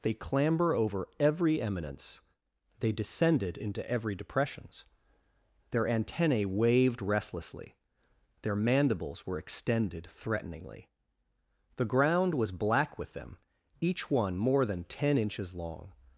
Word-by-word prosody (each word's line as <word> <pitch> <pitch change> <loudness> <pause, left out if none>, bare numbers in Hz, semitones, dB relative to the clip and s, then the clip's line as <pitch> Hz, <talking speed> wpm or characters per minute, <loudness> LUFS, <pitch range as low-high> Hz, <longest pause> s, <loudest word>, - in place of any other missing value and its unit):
They 110 - 0
clamber 160 +8 +2
over 100 -4 -1
every 155 +2 +3
eminence. 85 -10 -6 0.6
They 110 - +1
descended 110 - +2
into 105 -2 -6
every 110 -4 -2
depressions. - - -4 0.9
Their 115 -2 +1
antennae 120 +1 +1
waved 120 +5 +3
restlessly. 105 +1 -3 0.7
Their 105 -1 -2
mandibles 120 0 +1
were - - -3
extended 95 -8 -1
threateningly. 80 - -7 0.9
The 125 - 0
ground 155 +9 +3
was 110 -7 0
black 90 - +1
with - - -9
them, - - -13 0.4
each 175 +2 -1
one 105 -10 +1
more 130 +6 +3
than 90 -6 -5
ten 145 +8 +1
inches 100 -5 -3
long. 85 +2 -10
115 Hz, 120 wpm, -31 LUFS, 100-140 Hz, 0.9 s, every